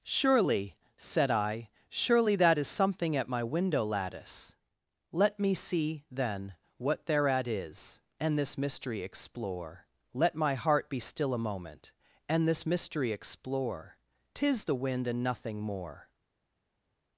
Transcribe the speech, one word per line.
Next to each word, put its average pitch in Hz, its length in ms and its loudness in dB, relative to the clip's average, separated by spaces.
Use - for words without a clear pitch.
"Surely," 151 720 2
said 143 320 0
I, 110 400 0
"surely 233 500 2
that 170 200 6
is 147 100 -2
something 180 480 0
at 131 140 0
my 120 140 0
window 151 420 0
lattice; 95 680 -6
Let 196 280 0
me 196 140 2
see, 156 560 -2
then, 101 460 -4
what 139 280 -2
thereat 139 420 2
is, 95 540 -6
and 151 180 2
this 143 200 -2
mystery 131 460 -4
explore 90 840 -8
Let 147 180 2
my 151 220 0
heart 147 340 2
be 131 100 -4
still 135 360 -2
a 113 100 -2
moment, 87 460 -6
and 160 200 2
this 160 180 0
mystery 156 460 -2
explore; 120 880 -6
'Tis 285 300 0
the 156 100 0
wind 127 320 0
and 120 160 0
nothing 117 400 -2
more." 95 480 -6